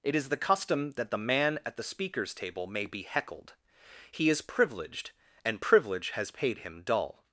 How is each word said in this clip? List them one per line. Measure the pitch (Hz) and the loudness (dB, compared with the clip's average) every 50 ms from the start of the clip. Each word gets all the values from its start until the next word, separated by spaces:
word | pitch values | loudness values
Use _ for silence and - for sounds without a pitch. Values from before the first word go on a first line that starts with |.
| - | 0
It | 139 143 | 2 0
is | 156 135 131 | 0 0 0
the | 143 | -2
custom | 139 - - 196 190 - - - 143 143 147 | -2 4 2 2 2 4 0 0 0 0 -4
that | - - 113 104 | -4 -4 -2 -2
the | - | -2
man | 104 107 120 131 139 147 151 156 - - | -2 0 2 2 4 4 2 0 -2 -6
at | - - | -8 -10
the | - 110 | -8 -10
speakers' | - - - 190 190 - - 101 - - | -10 -6 -6 -6 -4 -2 -4 -4 -4 -6
table | - 101 90 87 92 90 | -8 -8 -6 -6 -6 -8
may | 92 104 107 104 | -4 -4 -6 -4
be | 98 - 101 90 | -4 -8 -10 -10
heckled. | - - 143 - - 80 - - - - _ _ _ _ _ - - - - - - | -2 -2 -2 -2 -2 -14 -14 -14 -20 -20 _ _ _ _ _ -20 -20 -20 -20 -20 -16
He | - - 160 156 | -4 2 2 4
is | 156 151 | 4 2
privileged | - - - - 240 156 113 92 - 139 123 - - - _ _ _ _ _ - _ | -2 -4 2 2 2 2 2 -8 -8 -8 -10 -12 -12 -12 _ _ _ _ _ -4 _
and | 113 110 98 | -4 -4 -2
privilege | - - 226 208 135 104 92 92 - - | 4 8 8 8 8 4 -4 -4 -4 -6
has | - 113 104 - | -4 -4 -4 -6
paid | - - 147 127 107 - | -4 -2 -2 0 0 -2
him | - 90 82 85 87 | -10 -12 -14 -8 0
dull. | - 113 104 80 - - - _ _ | 2 2 2 2 -2 -6 -16 _ _